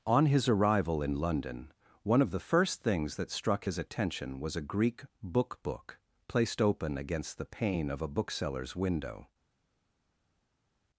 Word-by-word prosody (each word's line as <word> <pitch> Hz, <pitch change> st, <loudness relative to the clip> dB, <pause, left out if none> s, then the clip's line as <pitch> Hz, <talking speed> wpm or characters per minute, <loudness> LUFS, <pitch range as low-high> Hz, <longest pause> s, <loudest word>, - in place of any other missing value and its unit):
On 120 Hz, +7 st, +7 dB
his 140 Hz, -4 st, +4 dB
arrival 100 Hz, -8 st, +4 dB
in 70 Hz, 0 st, -1 dB
London, 70 Hz, -6 st, -3 dB, 0.3 s
one 120 Hz, +6 st, +5 dB
of -, -, -3 dB
the -, -, -2 dB
first 175 Hz, +3 st, +2 dB
things 80 Hz, -, 0 dB
that -, -, -5 dB
struck -, -, 0 dB
his -, -, -3 dB
attention 65 Hz, +1 st, -4 dB
was 80 Hz, 0 st, -4 dB
a 85 Hz, -, -2 dB
Greek 115 Hz, -, 0 dB, 0.2 s
book 120 Hz, +7 st, -1 dB
book, -, -, -8 dB, 0.3 s
placed 115 Hz, -1 st, +1 dB
open 80 Hz, -9 st, +2 dB
against 75 Hz, +2 st, -5 dB
the -, -, -5 dB
pane 90 Hz, -9 st, -2 dB
of 70 Hz, -, -5 dB
a 80 Hz, -, -3 dB
bookseller's 65 Hz, -2 st, -3 dB
window. 90 Hz, -5 st, -3 dB
85 Hz, 155 wpm, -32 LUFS, 70-115 Hz, 0.3 s, On